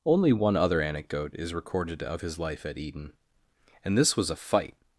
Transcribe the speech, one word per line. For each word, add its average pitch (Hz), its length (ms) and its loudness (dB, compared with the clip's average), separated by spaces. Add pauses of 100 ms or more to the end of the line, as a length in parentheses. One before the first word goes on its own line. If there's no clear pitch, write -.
Only 170 280 6
one 104 240 4
other 85 240 2
anecdote 73 540 -6
is 85 180 -8
recorded 85 480 -6
of 80 220 -6
his 80 160 -8
life 80 260 -6
at 73 140 -8
Eton, 73 340 -10 (720)
and 98 140 2
this 151 180 4
was 98 140 0
a - 60 -4
fight! - 380 0 (240)